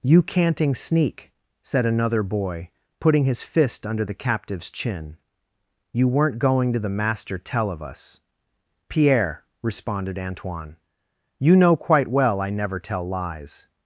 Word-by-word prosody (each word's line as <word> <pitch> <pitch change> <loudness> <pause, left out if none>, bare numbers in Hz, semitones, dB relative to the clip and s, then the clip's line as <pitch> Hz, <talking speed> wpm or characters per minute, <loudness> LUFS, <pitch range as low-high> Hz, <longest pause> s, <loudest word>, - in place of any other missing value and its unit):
"You 165 +7 +7
canting 165 -4 +1
sneak!" 160 +1 0 0.3
said 125 -3 0
another 115 -1 +1
boy, 95 -4 -5 0.3
putting 150 -3 +4
his 130 -3 0
fist 145 -9 +1
under 110 0 -2
the 100 -1 -7
captive's 105 -5 -3
chin; 80 -9 -6 0.7
"you 125 +2 +2
weren't 140 -1 +1
going 130 -2 +2
to 120 - 0
the 105 -2 -4
master 105 -1 -2
tell 110 +3 -2
of 80 -5 -8
us." - - -10 0.7
"Pierre," 125 - +2 0.2
responded 100 -4 -4
Antoine, 90 -4 -8 0.6
"you 160 +7 +6
know 175 -2 +7
quite 150 -3 +3
well 125 -6 +2
I 95 - -3
never 100 -2 -4
tell 90 0 -6
lies." 85 -6 -7
110 Hz, 145 wpm, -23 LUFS, 95-135 Hz, 0.7 s, You